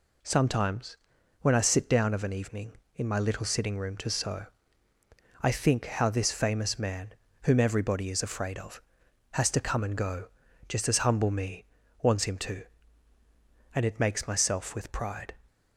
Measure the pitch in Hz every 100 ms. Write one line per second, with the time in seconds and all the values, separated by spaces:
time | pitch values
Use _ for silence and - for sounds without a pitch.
0 | _ _ - 139 131 117 98 101 - -
1 | _ _ _ _ 143 123 107 139 - 123
2 | 107 104 101 98 98 107 110 - _ -
3 | 117 104 104 107 107 - 107 98 95 101
4 | 113 - 107 95 104 _ _ _ _ _
5 | _ - _ - 131 - - 123 - -
6 | 113 113 107 - 110 110 107 - 101 92
7 | 98 - _ _ - 127 117 110 104 98
8 | 95 92 98 - 95 95 - - _ _
9 | _ _ _ - 123 131 - 120 101 101
10 | 98 90 90 _ _ _ - 107 - 113
11 | 123 113 104 98 95 95 _ _ _ _
12 | 127 104 - 95 - 95 - _ _ _
13 | _ _ _ _ _ _ _ 135 117 110
14 | 110 101 - 101 - 95 - - - -
15 | 107 98 - - _ _ _